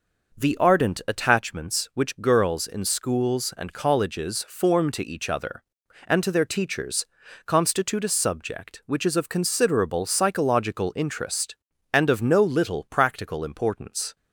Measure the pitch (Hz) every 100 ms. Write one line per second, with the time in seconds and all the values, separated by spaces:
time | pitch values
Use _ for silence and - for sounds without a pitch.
0 | _ _ _ - 143 - 170 185 120 90
1 | - 110 - 117 - 82 82 - - -
2 | 139 - 113 123 92 82 - 104 95 -
3 | 127 123 123 127 - - 90 - 147 139
4 | 98 - 80 110 - - 180 170 156 -
5 | 69 82 - 76 - - _ _ _ -
6 | - 175 185 170 151 - 190 - 67 -
7 | - _ - - - 160 170 - 190 214
8 | 202 - 107 82 - - 90 - - 143
9 | 147 151 - 180 180 - 233 127 87 85
10 | 92 - 190 185 139 120 107 - 92 -
11 | 156 - - - - - _ _ _ 139
12 | 151 113 117 180 208 139 165 82 - -
13 | 127 - - 78 78 - 117 104 - -
14 | - - _